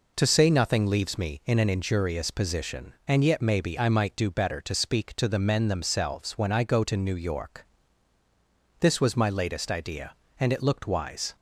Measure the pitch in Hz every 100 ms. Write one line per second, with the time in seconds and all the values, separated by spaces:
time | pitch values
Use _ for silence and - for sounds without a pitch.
0 | _ - 139 - 160 147 113 117 104 104
1 | 98 - 85 69 - 117 107 92 - 107
2 | 92 85 80 - 92 82 - 65 95 -
3 | - 139 147 160 113 101 87 82 117 110
4 | 104 - 107 90 92 73 - 98 - 110
5 | - - 113 101 98 107 110 92 - -
6 | 78 73 - - 101 110 123 117 110 101
7 | 95 90 85 71 - - - _ _ _
8 | _ _ _ _ _ _ _ _ 170 -
9 | 127 123 107 98 87 82 - 87 82 76
10 | 69 - _ _ 127 131 135 135 - 87
11 | 71 - - -